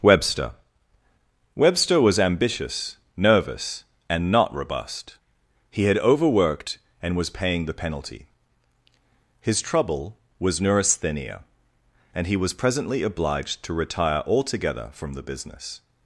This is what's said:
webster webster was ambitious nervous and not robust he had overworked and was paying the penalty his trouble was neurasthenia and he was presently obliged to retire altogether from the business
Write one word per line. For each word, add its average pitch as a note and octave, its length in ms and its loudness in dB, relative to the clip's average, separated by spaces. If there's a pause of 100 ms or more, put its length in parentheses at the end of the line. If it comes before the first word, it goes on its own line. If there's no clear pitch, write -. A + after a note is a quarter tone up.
webster D#2 500 4 (1000)
webster F3 460 4
was G2+ 160 6
ambitious F#2 800 -2 (180)
nervous F#2 680 2 (260)
and E2+ 220 0
not A2+ 200 4
robust C2+ 680 -10 (520)
he G#2+ 140 -2
had G2 160 2
overworked A2+ 800 2 (240)
and F2 120 -2
was F2 140 -2
paying F2 380 -4
the D#2 80 -6
penalty D2 500 -10 (1120)
his A2 220 -2
trouble F2+ 560 -2 (220)
was F2+ 200 0
neurasthenia D#2+ 840 0 (760)
and F2+ 100 -2
he G2+ 100 0
was F#2 160 0
presently B2+ 520 -2
obliged D#2 580 -4
to - 120 -8
retire D#2+ 520 -2
altogether E2+ 680 -2
from C#2+ 220 -10
the C2+ 80 -10
business - 600 -12 (240)